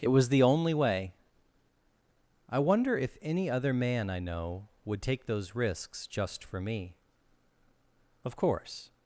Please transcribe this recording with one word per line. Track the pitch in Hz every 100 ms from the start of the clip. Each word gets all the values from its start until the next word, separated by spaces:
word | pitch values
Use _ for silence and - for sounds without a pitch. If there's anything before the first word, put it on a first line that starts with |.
"It | 120
was | 135 123
the | 135
only | 127 151 165
way." | 151 131 95 95 - _ _ _ _ _ _ _ _ _ _ _ _ _
"I | 127
wonder | 147 208 254 233
if | 127 -
any | 156 170 185
other | 127 135
man | 127 123 123 98
I | 90
know | 87 85 85 92 104 _
would | 107 104
take | - 131
those | - 107 92
risks | 120 117 85 - - -
just | - 98 -
for | - 95
me." | 98 113 92 - _ _ _ _ _ _ _ _ _ _ _ _
"Of | 123 -
course. | 180 98 - - - _